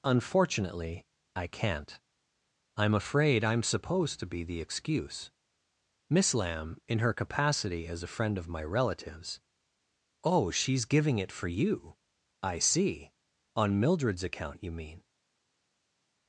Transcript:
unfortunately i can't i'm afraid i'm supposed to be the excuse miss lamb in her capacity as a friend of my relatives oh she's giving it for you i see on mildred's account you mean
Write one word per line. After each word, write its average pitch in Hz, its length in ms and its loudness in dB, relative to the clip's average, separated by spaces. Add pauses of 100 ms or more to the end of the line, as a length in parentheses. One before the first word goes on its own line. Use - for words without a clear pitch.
unfortunately 107 1000 2 (300)
i 90 100 -2
can't 82 540 -4 (760)
i'm 107 200 4
afraid 139 480 2
i'm 113 180 2
supposed 156 580 -2
to - 60 -6
be 87 180 -6
the 85 180 -6
excuse - 680 -6 (800)
miss 185 240 4
lamb 85 540 -2
in 117 120 0
her 113 140 2
capacity 98 760 -2
as 85 140 -6
a 85 120 -8
friend 107 260 0
of 82 100 -8
my 82 140 -4
relatives 82 760 -4 (840)
oh 156 260 4
she's 127 360 0
giving 147 340 4
it 92 120 -4
for - 160 -6
you 127 500 -2 (440)
i 87 160 -2
see 104 540 0 (440)
on 101 240 4
mildred's 120 440 2
account 85 400 -8
you 85 80 -6
mean 82 320 -10 (1300)